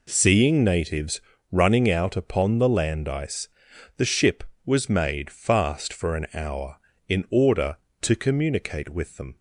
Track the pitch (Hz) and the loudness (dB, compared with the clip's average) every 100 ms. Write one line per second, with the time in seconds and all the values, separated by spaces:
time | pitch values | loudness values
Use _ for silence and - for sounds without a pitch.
0 | - - 98 101 131 156 107 87 80 76 | -6 2 4 6 6 4 4 2 0 -4
1 | 76 - _ _ _ 90 90 117 120 85 | -6 -10 _ _ _ 2 4 4 4 2
2 | 95 95 - 95 98 113 127 104 78 78 | -2 -4 -4 -2 0 2 2 2 0 -4
3 | 73 69 71 - - _ _ - - - | -6 -8 -8 -10 -12 _ _ -20 -20 -4
4 | 123 - 127 - - _ - 139 - 95 | -4 2 2 0 -16 _ -2 -2 0 0
5 | 73 71 71 - - 117 73 73 - - | 0 -4 -10 -8 0 0 0 -6 -12 -6
6 | 87 80 76 80 76 67 67 - _ _ | -4 -4 -6 -8 -8 -8 -10 -14 _ _
7 | - 107 - 117 135 117 71 - _ _ | -4 -4 0 2 4 2 -2 -6 _ _
8 | - 113 131 139 156 113 - 76 71 80 | -2 0 0 0 -2 -4 -6 -10 -8 -8
9 | 82 - 67 - | -8 -10 -16 -14